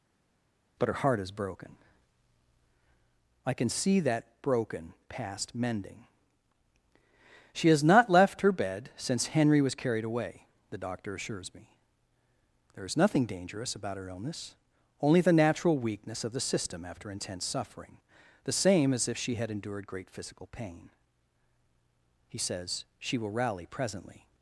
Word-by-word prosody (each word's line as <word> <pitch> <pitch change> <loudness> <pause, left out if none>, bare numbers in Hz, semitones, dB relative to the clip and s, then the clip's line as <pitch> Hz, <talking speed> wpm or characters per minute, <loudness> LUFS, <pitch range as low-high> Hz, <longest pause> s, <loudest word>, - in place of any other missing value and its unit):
But - - 0
her - - -1
heart 135 -6 +1
is 95 0 -8
broken. 100 -3 -9 1.7
I 125 - 0
can 125 -4 -1
see 195 - +3
that 115 -6 -3
broken, 115 - -2
past 100 +4 -7
mending. 120 -5 -5 1.5
She 165 - +2
has 155 -2 +7
not 195 +8 +8
left 185 +2 +7
her 200 +1 +6
bed 95 - -5
since 125 -1 -1
Henry 150 -1 +5
was 135 -3 +2
carried 115 -3 -3
away; 115 +1 -6 0.2
the - - -10
doctor - - -9
assures - - -9
me - - -25 1.0
there 95 - -12
is 90 - -5
nothing 160 - +4
dangerous 105 +4 -7
about 105 -3 -9
her 95 -1 -11
illness 100 - -10 0.5
only 155 +5 +6
the 180 0 +5
natural 155 0 +5
weakness 115 -5 -6
of - - -5
the - - -5
system 90 -1 -2
after 90 +4 -13
intense 95 -2 -8
suffering, - - -7 0.5
the - - -5
same 170 -8 +5
as 120 -2 +1
if 120 - -4
she 125 0 -3
had 115 -1 -4
endured 100 -1 -9
great 95 -1 -12
physical - - -14
pain. - - -14 1.4
He - - -13
says 90 -6 -3 0.2
she 130 - -3
will 105 -3 -6
rally 110 -7 -3
presently." - - -9
115 Hz, 145 wpm, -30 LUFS, 100-150 Hz, 1.7 s, not